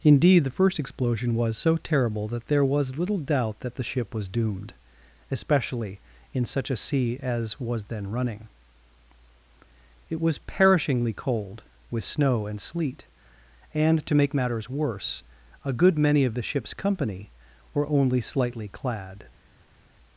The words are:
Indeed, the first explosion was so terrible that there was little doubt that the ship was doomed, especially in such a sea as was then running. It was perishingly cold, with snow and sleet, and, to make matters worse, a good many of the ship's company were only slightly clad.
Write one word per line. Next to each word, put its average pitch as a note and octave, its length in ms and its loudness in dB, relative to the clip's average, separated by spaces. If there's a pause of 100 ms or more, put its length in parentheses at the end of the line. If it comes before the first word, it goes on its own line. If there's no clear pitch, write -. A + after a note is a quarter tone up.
Indeed, D3+ 420 8
the C3 60 -2
first F#3 280 2
explosion A#2+ 560 -2
was A2+ 220 0
so E3 200 2
terrible A2+ 500 0
that A#2 200 -6
there C#3+ 180 2
was C3+ 320 -2
little F3+ 220 -2
doubt C3 400 -2
that B2 160 -6
the - 80 -6
ship - 320 -4
was G#2 140 -4
doomed, G#2 440 -2 (560)
especially A#2+ 720 -2 (340)
in B2+ 100 0
such B2+ 280 -4
a B2 60 -2
sea B2 440 -2
as A#2+ 380 -4
was A#2 260 -4
then G#2 220 -8
running. A2+ 400 -4 (1600)
It D#3+ 100 -4
was D#3+ 200 0
perishingly C#3 760 2
cold, G#2+ 500 -4 (280)
with A2+ 120 -4
snow B2 440 0
and G#2+ 120 -6
sleet, D#3 460 -6 (680)
and, D#3 320 2
to D3 100 0
make C#3+ 180 2
matters A#2+ 360 -2
worse, C3 540 -4 (400)
a C#3 80 -2
good D3+ 280 4
many D3 260 4
of A#2 80 -2
the A#2+ 80 -4
ship's - 320 -6
company A#2 580 -4 (420)
were D3 140 0
only C3+ 340 4
slightly A#2+ 460 -2
clad. G2+ 580 -8 (920)